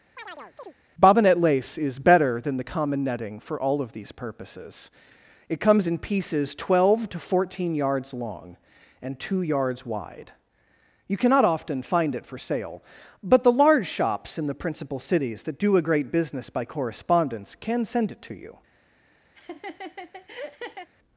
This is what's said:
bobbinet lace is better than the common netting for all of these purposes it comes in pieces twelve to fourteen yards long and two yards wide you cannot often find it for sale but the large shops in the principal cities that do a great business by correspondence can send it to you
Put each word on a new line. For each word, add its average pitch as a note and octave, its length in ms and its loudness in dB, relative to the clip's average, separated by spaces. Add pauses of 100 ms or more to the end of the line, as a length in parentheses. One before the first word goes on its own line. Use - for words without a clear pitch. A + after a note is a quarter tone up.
(1000)
bobbinet G3 380 8
lace D3 380 2
is C#3 220 -4
better C3+ 420 6
than C3+ 160 -4
the B2+ 60 -4
common C#3+ 400 -4
netting A#2 360 -6
for - 220 -8
all C#3 220 0
of A2+ 100 -8
these G2+ 180 -12
purposes - 800 -12 (580)
it D#3+ 140 -6
comes G#3+ 260 6
in E3+ 120 0
pieces E3+ 560 -2
twelve G3+ 560 2
to F3 80 -8
fourteen F3+ 560 -2
yards C3+ 400 -2
long F#2+ 420 -10 (460)
and C3 160 -8
two F#3 240 -2
yards C3+ 420 -2
wide G#2+ 480 -8 (760)
you G3 80 -2
cannot B3+ 300 4
often D#3 380 -2
find D#3+ 320 0
it A2 100 -6
for B2+ 140 -14
sale G2 440 -6 (400)
but A3 200 4
the B3 80 6
large C#4 360 4
shops A2+ 520 -2
in D3+ 80 -2
the C#3 80 -4
principal D3+ 440 -8
cities B2+ 440 -2
that D3 160 -8
do G3+ 180 4
a E3+ 60 4
great D3 280 0
business D3 380 -2
by A#2+ 160 -4
correspondence B2 880 -2
can A#3 300 -4
send A3+ 260 -2
it - 120 -16
to - 100 -14
you - 240 -14 (2500)